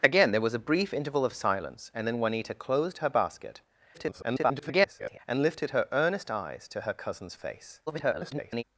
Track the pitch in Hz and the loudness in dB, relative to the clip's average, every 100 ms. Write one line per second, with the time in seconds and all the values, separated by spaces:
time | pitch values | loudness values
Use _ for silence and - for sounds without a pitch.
0 | 135 180 156 104 113 117 127 160 196 139 | 6 6 6 6 4 0 2 2 2 -2
1 | 147 143 127 - 107 98 76 64 - 113 | 0 0 0 0 0 0 -2 -10 -10 -4
2 | 110 117 113 113 - 104 - 135 170 - | -2 0 0 0 -4 -8 0 0 0 -2
3 | 151 123 87 - 57 - _ _ _ - | 2 2 2 -2 -16 -16 _ _ _ -6
4 | - - 117 127 - 131 - 160 196 - | -6 -4 -2 2 2 0 0 2 2 0
5 | - - - 131 151 - 147 135 - 131 | -12 -12 -4 0 0 0 -2 0 0 0
6 | 165 196 - 107 82 62 - 104 104 101 | 0 -2 -4 -6 -6 -10 -10 -6 -6 -6
7 | - 92 90 - - - - - - 151 | -6 -8 -12 -10 -10 -10 -16 -12 -10 -2
8 | 139 - - 147 - 117 - | -2 -2 -6 -8 -6 -6 -6